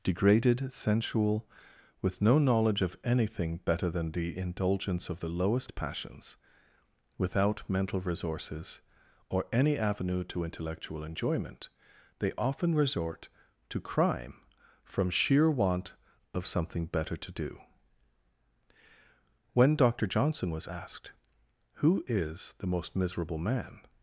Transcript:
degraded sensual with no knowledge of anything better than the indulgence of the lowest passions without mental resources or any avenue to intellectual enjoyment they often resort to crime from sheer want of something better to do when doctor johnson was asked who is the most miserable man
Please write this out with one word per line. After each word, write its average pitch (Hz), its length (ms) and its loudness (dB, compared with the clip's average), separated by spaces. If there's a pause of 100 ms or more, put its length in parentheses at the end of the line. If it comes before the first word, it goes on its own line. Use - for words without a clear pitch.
degraded 113 680 4
sensual 107 720 0 (540)
with 98 220 0
no 123 160 6
knowledge 113 420 4
of 90 220 0
anything 104 540 0
better 87 340 0
than 82 220 -2
the 85 220 -2
indulgence 92 760 -2
of 85 100 -6
the 82 100 -4
lowest 95 460 0
passions - 640 -8 (840)
without 101 500 0
mental 95 300 0
resources 80 840 -4 (480)
or 92 240 0
any 139 240 2
avenue 92 460 -2
to 87 200 -4
intellectual 80 600 -6
enjoyment 101 680 -4 (480)
they 98 180 -2
often 143 380 0
resort 98 560 0 (400)
to 98 100 -4
crime 92 640 -2 (420)
from 90 280 0
sheer 147 400 4
want 92 420 0 (400)
of 90 140 -2
something 85 400 -2
better 80 280 -2
to - 160 -10
do - 300 -6 (1900)
when 135 220 6
doctor 120 320 4
johnson 113 420 0
was 78 180 -4
asked - 460 -12 (640)
who 180 340 2
is 85 520 -2
the 98 100 -6
most 90 260 -2
miserable 85 440 -2
man 110 420 -4 (220)